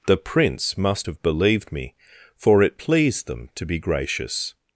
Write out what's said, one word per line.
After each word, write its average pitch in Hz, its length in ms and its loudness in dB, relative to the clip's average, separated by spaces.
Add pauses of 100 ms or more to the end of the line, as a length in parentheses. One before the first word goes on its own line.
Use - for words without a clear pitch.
The 95 100 4
prince - 600 -2
must 98 300 -2
have 82 140 -10
believed 95 500 2
me, 65 240 -10 (420)
for 104 260 6
it - 160 0
pleased 156 500 0
them 58 280 -10
to - 100 -8
be 82 140 -4
gracious. - 760 -4 (200)